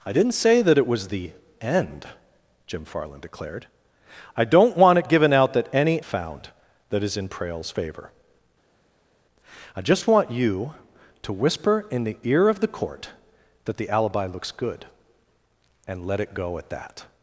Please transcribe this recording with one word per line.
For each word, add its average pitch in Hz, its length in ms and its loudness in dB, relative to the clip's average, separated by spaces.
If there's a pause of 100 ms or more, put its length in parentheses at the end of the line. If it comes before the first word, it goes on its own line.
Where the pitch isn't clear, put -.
"I 98 80 -8
didn't 220 200 2
say 233 280 2
that 165 160 4
it 131 100 2
was 107 220 -2
the 90 220 -6 (300)
end," 113 460 -4 (580)
Jim 82 200 -10
Farland 76 360 -10
declared. - 460 -14 (680)
"I 117 100 2
don't 160 320 6
want 180 200 8
it 175 100 0
given 156 240 6
out 131 220 4
that 117 180 0
any 151 300 2
found 85 480 -8 (400)
that 101 140 -2
is 101 120 -4
in 95 140 -6
Prale's 85 420 -8
favor. - 420 -8 (1600)
I 95 60 -10
just 139 260 0
want 208 240 4
you 117 440 -2 (480)
to 107 100 -8
whisper 202 580 -2
in 120 140 -4
the 107 180 -6
ear 156 260 2
of 202 120 -2
the 220 80 -2
court - 420 -10 (540)
that 110 120 -6
the 98 120 -6
alibi 104 380 -2
looks 90 240 -10
good, - 360 -8 (1000)
and 92 200 -10
let 98 140 -4
it - 140 -8
go 87 240 -6
at - 120 -16
that. - 340 -14 (180)